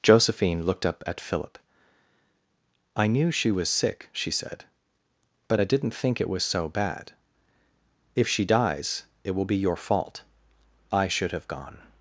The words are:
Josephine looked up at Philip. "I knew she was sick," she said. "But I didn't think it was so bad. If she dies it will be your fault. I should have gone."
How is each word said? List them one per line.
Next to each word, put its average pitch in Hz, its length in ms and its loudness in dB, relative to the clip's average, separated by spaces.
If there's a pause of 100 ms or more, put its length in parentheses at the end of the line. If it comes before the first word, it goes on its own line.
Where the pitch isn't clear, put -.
Josephine 98 600 4
looked 92 200 -2
up 85 200 -2
at - 160 -6
Philip. - 360 -6 (1400)
"I 107 120 2
knew 139 240 2
she 117 200 0
was 90 180 -2
sick," - 420 -2
she - 200 -6
said. - 340 -8 (800)
"But 110 140 2
I 101 60 4
didn't 135 300 0
think 127 260 -2
it - 80 -2
was 92 140 -2
so 85 260 -2
bad. 98 440 -4 (1000)
If 120 140 2
she - 160 0
dies 87 600 0 (200)
it 98 60 -6
will 95 140 0
be 98 120 0
your 92 200 0
fault. - 460 -4 (720)
I 98 140 2
should 92 260 -2
have 85 140 -8
gone." 69 320 -12 (220)